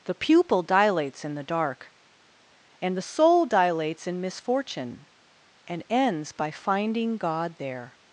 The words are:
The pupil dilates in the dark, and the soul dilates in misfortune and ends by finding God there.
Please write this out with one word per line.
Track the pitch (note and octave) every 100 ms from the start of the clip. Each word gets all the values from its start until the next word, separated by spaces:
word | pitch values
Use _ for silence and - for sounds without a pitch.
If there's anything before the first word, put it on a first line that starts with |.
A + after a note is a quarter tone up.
The | -
pupil | F3+ - E4 F4 G3
dilates | E3+ F#3+ G#3+ F3 C#3 -
in | D#3
the | D3
dark, | C#3 E3 D3+ C3 - _ _ _ _ _ _ _ _ _
and | F#3
the | F#3
soul | - - D#4+ F4
dilates | D4 G3+ F3+ E3 D#3 E3 F3+
in | F3+
misfortune | F#3 - - C4 C4+ - B2 A#2 C#3+ _ _ _ _ _ -
and | E3+ -
ends | A#3+ C4+ D#3+ D#3
by | - D#3
finding | - - G3 G#3+ A3 A3+ A3
God | E3+ D#3+ E3+ E3
there. | C3+ B2+ B2 _ _